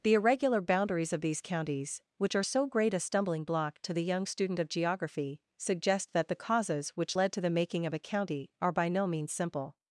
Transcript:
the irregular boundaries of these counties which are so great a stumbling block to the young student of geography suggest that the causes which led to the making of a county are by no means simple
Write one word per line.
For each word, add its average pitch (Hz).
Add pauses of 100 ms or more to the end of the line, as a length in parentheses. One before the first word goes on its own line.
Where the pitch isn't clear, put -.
the 220
irregular 233
boundaries 180
of 160
these 156
counties 151 (160)
which 196
are 196
so 269
great 220
a 180
stumbling 180
block 156
to 180
the 170
young 185
student 190
of 165
geography 165 (160)
suggest 190
that -
the 175
causes 185
which -
led 190
to 190
the 175
making 170
of 151
a 156
county 170 (100)
are 180
by 170
no 190
means 156
simple 147 (140)